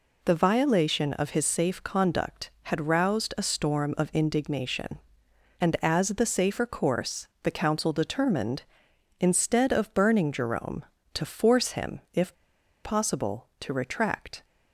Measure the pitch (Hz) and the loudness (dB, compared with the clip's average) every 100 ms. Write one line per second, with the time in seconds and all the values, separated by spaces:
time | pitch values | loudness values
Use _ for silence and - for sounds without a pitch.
0 | _ _ - 165 185 226 285 208 156 - | _ _ 0 4 4 4 4 4 2 0
1 | 147 - 143 160 - - 170 - - 190 | -2 -2 -2 0 0 0 -2 -2 -4 0
2 | 185 - - - - _ - 160 151 165 | 2 0 -4 -10 -16 _ -6 -4 0 2
3 | 185 220 - - 196 - 151 147 147 - | 2 0 -4 -4 -4 -2 0 0 -2 -2
4 | 151 156 156 151 147 139 127 - - 143 | -2 0 0 0 -2 -6 -4 -6 -8 -12
5 | _ _ _ _ _ _ 170 - 165 165 | _ _ _ _ _ _ 0 2 2 2
6 | 196 202 233 - 185 - 170 - 151 117 | 0 0 0 2 0 0 -6 0 0 0
7 | - - - _ 170 - 156 151 165 156 | -4 -10 -14 _ -4 0 -2 0 -2 -2
8 | 156 - 269 151 104 139 - _ _ _ | -2 0 0 2 0 -4 -10 _ _ _
9 | _ _ 180 180 - 233 262 - 208 - | _ _ 2 2 2 2 2 0 0 2
10 | 202 226 151 135 117 110 - - - _ | 4 4 2 -2 -2 -4 -4 -10 -12 _
11 | _ - 156 - 220 247 - - - - | _ -8 -8 2 4 4 2 -6 -8 -10
12 | _ - 180 _ _ _ _ _ - 214 | _ -2 -2 _ _ _ _ _ -4 -2
13 | 220 135 110 107 _ _ - 135 123 - | -2 -2 -4 -4 _ _ -6 -4 -4 -2
14 | - - - - _ _ _ | -2 -2 -8 -18 _ _ _